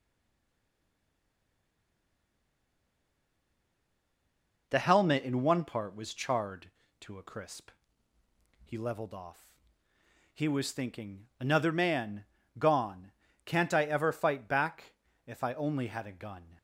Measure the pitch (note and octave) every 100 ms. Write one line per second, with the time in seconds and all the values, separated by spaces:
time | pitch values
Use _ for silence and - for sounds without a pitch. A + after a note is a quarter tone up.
0 | _ _ _ _ _ _ _ _ _ _
1 | _ _ _ _ _ _ _ _ _ _
2 | _ _ _ _ _ _ _ _ _ _
3 | _ _ _ _ _ _ _ _ _ _
4 | _ _ _ _ _ _ _ C3+ - F#3+
5 | F#3 C#3 B2+ B2 C3+ F3 D#3 A#2 G#2 G2+
6 | G#2+ - - A#2+ G2+ F#2 - _ _ _
7 | - F#2+ - A2 F2+ - - _ _ _
8 | _ _ _ _ _ _ - A2+ A#2 G#2+
9 | A2 G2 F2 - - _ _ _ _ _
10 | _ _ _ - D3+ C#3 C3+ - B2 -
11 | G#2 F#2+ - _ C3 D#3 E3 D#3+ F3 D3
12 | A2 G#2 - _ _ A#2 D#3 C#3+ A2 F#2
13 | F#2+ _ _ _ - E3+ F3 E3 D3+ D3
14 | D#3 D#3 E3 C#3+ G#2+ C#3 D#3 - - _
15 | _ _ - A#2+ A#2+ C3 D3 C#3+ A#2+ A2
16 | G#2 F2+ G#2+ F#2 E2+ E2+